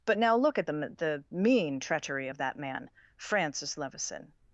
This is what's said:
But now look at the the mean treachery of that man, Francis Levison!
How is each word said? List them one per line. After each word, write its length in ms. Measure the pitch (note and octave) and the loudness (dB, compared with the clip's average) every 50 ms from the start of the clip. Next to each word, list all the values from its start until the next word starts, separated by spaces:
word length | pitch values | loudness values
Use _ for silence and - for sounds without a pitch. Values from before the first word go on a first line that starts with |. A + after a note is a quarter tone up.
| _ | _
But 140 | - G#3 | 2 2
now 180 | G#3 A#3 A3+ A3+ | 4 6 6 6
look 220 | A#3+ C4 D4+ C#4+ | 6 4 4 4
at 100 | - E3+ | 2 -2
the 80 | - D3 | 0 -2
the 520 | D3+ D3 - - - E3+ D#3 D3+ C#3+ D3 _ | -4 -4 -6 -4 -4 -2 -2 -2 -4 -6 _
mean 520 | - F3 G3 A#3 C4 A#3+ F3 D3 C#3 C3 | -2 2 4 6 6 4 4 0 -2 -4
treachery 480 | - - E3+ D3+ - - C#3+ C3+ C3+ | -2 -2 -2 -2 -2 -4 -6 -4 -4
of 100 | C3 C3+ | -6 -6
that 220 | C3 C#3 C3 - - | -4 -4 -4 -4 -6
man, 320 | D3 C3+ C3 C3 - - _ _ _ _ _ | -8 -8 -8 -8 -10 -12 _ _ _ _ _
Francis 600 | _ - - G#3+ G3+ E3+ D3 C3+ - D3 C#3+ - | _ -4 0 0 2 2 0 -2 -6 -8 -8 -8
Levison! 560 | D3+ C#3+ C3 - - - - F2+ C#2+ - - _ _ _ _ | -6 -8 -8 -8 -8 -8 -8 -8 -12 -14 -18 _ _ _ _